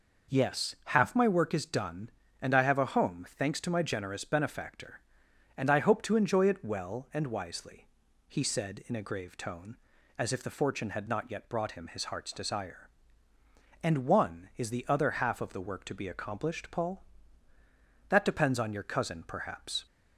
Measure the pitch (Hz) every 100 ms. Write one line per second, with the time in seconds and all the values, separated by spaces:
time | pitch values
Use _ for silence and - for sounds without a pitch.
0 | _ _ _ 135 113 - - - - 139
1 | 123 240 240 175 156 160 - 131 95 85
2 | 110 _ _ _ 131 131 135 139 131 240
3 | 131 87 87 - 139 - - 175 170 117
4 | 98 98 - 147 139 - 80 - - -
5 | _ _ _ _ _ - 135 143 151 214
6 | - 220 196 190 190 196 107 101 90 113
7 | 139 151 143 107 87 - - - _ _
8 | _ _ _ - 127 - 98 101 - 120
9 | 98 101 90 - - 85 98 - _ _
10 | _ - 117 127 - - 143 - 110 104
11 | 101 110 - 101 _ 117 107 - 85 98
12 | - 90 - - 98 107 92 - - _
13 | _ _ _ _ _ _ _ - 165 147
14 | 127 208 107 85 92 - 113 120 - 143
15 | 143 - 123 107 110 101 95 92 - 98
16 | 95 - - 104 156 165 - - 170 190
17 | - - - - - - - _ _ _
18 | _ 196 - - 143 120 110 101 - 139
19 | 117 82 - - - - - - - _
20 | _